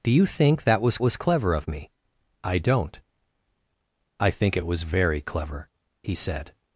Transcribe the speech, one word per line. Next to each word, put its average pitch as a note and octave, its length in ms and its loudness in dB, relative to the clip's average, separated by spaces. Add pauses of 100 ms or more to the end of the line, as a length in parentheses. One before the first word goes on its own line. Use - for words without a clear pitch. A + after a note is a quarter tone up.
Do - 60 0
you D3+ 160 6
think D3+ 380 2
that A2 180 2
was A#2+ 180 2
was B2 160 2
clever A#2+ 400 0
of D2+ 140 -4
me? D2+ 220 -8 (520)
I F#2 160 -2
don't." A2 400 0 (1200)
"I G2+ 120 2
think G2 260 0
it E2+ 100 -4
was E2+ 160 -2
very D#2+ 380 0
clever," D2 480 -8 (340)
he F2 140 -4
said. D2+ 380 -4 (220)